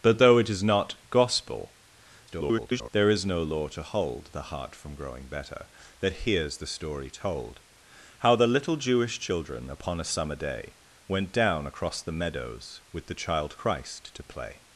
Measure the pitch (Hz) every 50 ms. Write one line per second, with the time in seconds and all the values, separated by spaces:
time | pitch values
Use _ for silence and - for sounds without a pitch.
0 | - 113 113 113 127 123 120 120 110 110 104 92 98 110 104 101 - - - -
1 | - - - 123 123 120 - - - - 60 52 - - - - - - - -
2 | - - - - - - - 85 76 73 113 113 113 - 123 123 - - - 104
3 | 104 104 107 98 92 98 90 85 82 78 78 78 76 73 - 85 76 - - 107
4 | 90 69 60 - - - - 73 73 - 76 69 65 60 - - - 73 71 69
5 | 71 67 62 64 65 64 69 71 69 - - - - - - - - - - -
6 | - 95 - - - 120 101 87 78 73 - - 78 - - - 82 78 76 71
7 | 67 65 - - - 98 85 67 58 57 - - - - - - - - - -
8 | - - - - - 120 120 110 120 117 123 139 - - 165 147 127 127 123 120
9 | 117 113 - - - - 95 85 76 - 67 60 62 65 69 - - 92 87 85
10 | 80 - - 87 80 76 73 71 73 71 65 55 - - - - - - - -
11 | - - 95 95 98 92 - 120 113 104 87 78 71 69 - - 87 85 - -
12 | - 87 80 82 87 85 - 71 60 58 55 57 - - - - - - - 85
13 | - - 90 - - - 82 78 76 73 - - - 117 92 67 65 - - -
14 | - - - - - - - - 60 53 - - - _ -